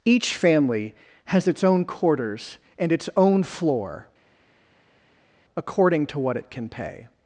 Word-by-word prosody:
Each 240 0 +3
family 130 - +2 0.3
has 185 -1 +1
its 180 +1 0
own 185 -1 +4
quarters 120 - -3 0.2
and 175 -3 -1
its 165 - -1
own 195 0 +5
floor, 140 - -4 1.5
according 175 -6 +1
to 145 - -7
what 130 -2 -2
it - - -9
can 120 -4 -10
pay. 115 0 -12
155 Hz, 130 wpm, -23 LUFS, 120-185 Hz, 1.5 s, own